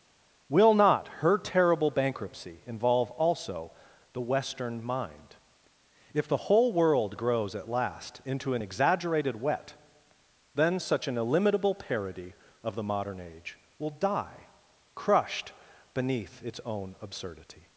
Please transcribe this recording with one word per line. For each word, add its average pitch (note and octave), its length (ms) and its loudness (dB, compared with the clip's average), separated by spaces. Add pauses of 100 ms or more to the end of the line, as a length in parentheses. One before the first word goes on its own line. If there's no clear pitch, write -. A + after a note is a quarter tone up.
(480)
Will G#3+ 260 8
not F#3 320 6 (120)
her F#3 200 4
terrible E3+ 500 2
bankruptcy B2+ 760 -4
involve A#2+ 460 0
also G#2 600 -2 (400)
the B2+ 80 -6
Western A#2+ 640 -4
mind? F#2+ 540 -8 (760)
If D3 160 -2
the - 220 -2
whole A#3 200 6
world D3 460 2
grows A2 380 0
at G2 140 -8
last A#2+ 560 -4
into C3+ 280 -4
an A#2 100 -2
exaggerated C#3 800 0
Wet, C3+ 340 -4 (760)
then E3+ 280 2
such - 260 -2
an B2+ 100 -2
illimitable F#3+ 580 2
parody F#2 600 -6 (280)
of A2 120 -4
the G#2+ 80 -4
modern G2+ 380 -4
age E2+ 360 -14 (220)
will D3+ 120 -4
die, E3 580 -4 (480)
crushed - 560 2 (420)
beneath B2+ 480 -4
its A2+ 220 -8
own G2 360 -8
absurdity. E2 760 -14